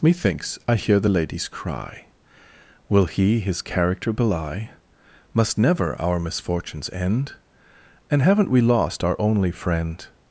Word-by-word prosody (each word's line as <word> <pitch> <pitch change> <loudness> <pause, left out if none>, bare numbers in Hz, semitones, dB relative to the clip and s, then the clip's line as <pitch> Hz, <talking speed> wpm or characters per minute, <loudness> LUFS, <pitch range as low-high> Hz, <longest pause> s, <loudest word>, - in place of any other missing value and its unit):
Methinks 175 +2 +2
I 120 -1 +4
hear 105 0 +3
the 105 - +2
ladies 90 -5 0
cry, - - -9 0.8
Will 100 -1 +5
he 100 +7 +1
his 95 -3 -2
character 90 +5 -1
belie? 100 -3 -2 0.6
Must 115 -2 +2
never 135 +11 +2
our 90 +1 0
misfortunes 85 -2 -5
end? 100 +9 -2 0.8
And 145 -2 +3
haven't 195 +7 +4
we 125 -1 +6
lost 120 -4 +2
our 90 +1 0
only 105 -4 +2
friend? 85 -1 -4
100 Hz, 135 wpm, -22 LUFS, 90-115 Hz, 0.8 s, we